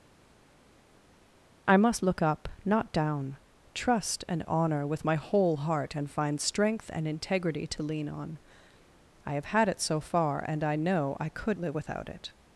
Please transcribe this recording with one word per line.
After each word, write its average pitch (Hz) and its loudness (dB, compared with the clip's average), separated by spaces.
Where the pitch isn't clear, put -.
I 196 8
must 220 6
look 185 2
up, 156 2
not 214 2
down, 147 0
trust - -2
and 165 -2
honor 156 0
with 151 -4
my 160 2
whole 170 2
heart, 147 -2
and 147 -4
find 147 -2
strength 214 0
and 160 -4
integrity 160 -2
to - -6
lean 151 -4
on. 151 -10
I 147 -4
have 147 -4
had 220 4
it - -4
so 156 0
far, 151 0
and 156 -2
I 151 0
know 156 0
I 160 -4
could - -4
live 165 -4
without - -6
it." - -14